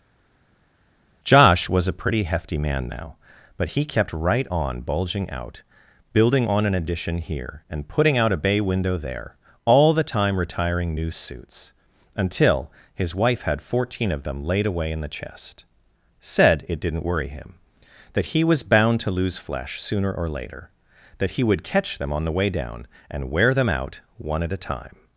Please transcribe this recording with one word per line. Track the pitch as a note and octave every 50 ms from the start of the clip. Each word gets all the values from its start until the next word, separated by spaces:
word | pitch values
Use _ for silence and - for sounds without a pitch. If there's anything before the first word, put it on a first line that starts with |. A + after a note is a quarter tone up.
| _ _ _ _ _ _ _ _ _ _ _ _ _ _ _ _ _ _ _ _ _ _ _ _ _
Josh | - C3 C#3 C#3+ G2 F2 - - -
was | F#2+ F#2 E2+
a | F#2+
pretty | F2 - - - A#2 A2 G2
hefty | D#2+ F2+ D2+ - - D#2+ D2+
man | D2 D2+ C#2 C2+ B1+ A#1+
now, | A#1+ A#1 E2 D#2 - _ _ - - - - _ -
but | - F2+ D#2+
he | - C#3+ D3
kept | D3 - A#2 G#2 -
right | - D#2+ D#2+ F2 G2+ B2+ C3+ -
on | F2 E2+ D2 C2 B1 B1
bulging | B1 C2 D2 E2 F#2+ F2 - G2+ F#2+ -
out, | - B1+ A#1+ A#1 - - _ _ _ _ _ _ _ _ _ _ -
building | G#2+ A2+ A#2+ C3+ C3+ A#2+ G#2
on | G2+ G#2 G#2+
an | G#2 F#2+
addition | F#2 D#2+ E2 E2+ - - F2 E2 E2+
here | D#2+ - E2 C2+ B1 - - D2 _ _
and | - D2+ D2 -
putting | - - D3+ D#3 C#3
out | B2 A2+ A2
a | G2 D#2
bay | D2+ G2 G2+ G#2
window | G#2 F#2+ F#2 F#2+ F2+ F#2 F#2
there, | E2+ D2 C2 B1+ A#1 A1 - - _ _ _ _ _ _
all | A#2 A#2+ C#3 D3+ D#3+
the | D#3 D#3 D3+
time | - - G#2+ G2+ G2+ G2 F#2
retiring | F2 E2 - - F2 F2 F2 F2 F2 E2+ D#2
new | D#2 E2 E2
suits, | D#2+ - - - C2+ A#1+ - _ - - - - _ _ _ _ _ _ _ _ _
until | - G2 F2+ - - D#3 A#2 D#2 C2+ C2+ - _ - - _ _
his | - F#2+ E2 E2+
wife | F#2 A2 B2 B2 -
had | - - D2 C#2+
fourteen | - - - B2 B2 B2 - - A#2+ G2+
of | D#2+ C#2 C#2+
them | D2+ C2+ C#2+ C#2+
laid | D#2+ F#2 G2+ G#2
away | G#2+ F2 E2+ D#2+ D#2+
in | D#2+ D#2+
the | D2+
chest. | D2 - - - - - - - - - - _ _ _ _ _ _ _ _ _ _ _ _
Said | - - - - E3+ G#2+ E2 D2+ -
it | - E2+ D#2
didn't | - E2+ D2+ E2 D#2
worry | E2+ F2 D#2+ C2+
him; | C#2 D2 C#2 - - - _ _ _ _ _ - _ - - - - -
that | G#2 F2+
he | - - D#3 E3
was | E3 E3 D3
bound | - - A2+ A2 A2 A#2 A#2 A2+
to | - G#2
lose | F#2 F2+ F#2 F#2 F2
flesh | - - - D2 C2 B1 - - -
sooner | - - A2 G2+ G2 G2 -
or | - E2+ E2
later. | D2 C2 B1+ - - B1+ - - _ _ _ _ _ _ - - -
That | _ G2 F#2
he | - -
would | B2+ A2 G2 D#2+ -
catch | - - G3 G3 - -
them | - - C#2
on | D2 D2+ D#2+
the | D#2+
way | D#2+ F#2 G2 G#2
down, | F2 E2+ B1+ A1+ A1+ A#1 A1+ - _ - _ _
and | - D2+ C2+ B1+
wear | C#2 E2+ G#2+ B2+ B2+
them | C3+ B2+ A2
out | D#2 B1+ C2 - - - _ _ _
one | - - D2+ D#2 D#2+ E2+
at | E2
a | G2
time. | F#2 - - C#2 A#1 A#1 A#1+ - _ _ _ _